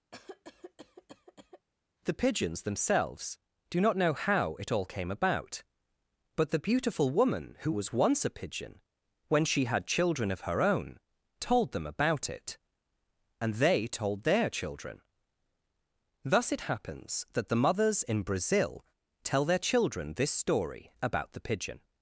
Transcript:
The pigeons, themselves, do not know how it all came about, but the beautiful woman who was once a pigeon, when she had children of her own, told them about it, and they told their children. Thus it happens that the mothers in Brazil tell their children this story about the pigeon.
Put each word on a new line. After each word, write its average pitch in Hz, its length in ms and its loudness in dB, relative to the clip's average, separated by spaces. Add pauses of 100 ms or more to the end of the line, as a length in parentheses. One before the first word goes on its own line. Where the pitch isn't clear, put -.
(2000)
The 170 100 0
pigeons, 101 480 0
themselves, 101 760 -2 (320)
do 175 100 0
not 196 160 4
know 175 180 4
how 135 400 0
it - 180 -6
all 98 140 0
came 90 240 -6
about, 104 520 -2 (720)
but 156 140 2
the 160 80 2
beautiful 185 520 2
woman 131 500 2
who 156 120 0
was 101 200 -2
once 190 320 4
a 117 60 0
pigeon, - 500 -10 (480)
when 156 160 4
she 135 220 2
had 113 200 0
children 139 460 0
of 92 100 -4
her 87 200 0
own, 123 380 0 (400)
told 240 320 2
them 82 140 -2
about 143 440 -2
it, - 280 -10 (840)
and 113 140 0
they 127 320 2
told 104 380 -2
their 180 240 2
children. 69 540 -8 (1200)
Thus 190 280 2
it 254 200 -4
happens - 640 -8
that 110 140 -2
the 117 140 2
mothers 196 420 2
in 107 180 0
Brazil 101 640 0 (380)
tell 139 220 0
their 175 160 2
children 107 540 0
this 143 180 -2
story 82 600 -2 (100)
about 85 300 -2
the - 80 -12
pigeon. 85 420 -6 (200)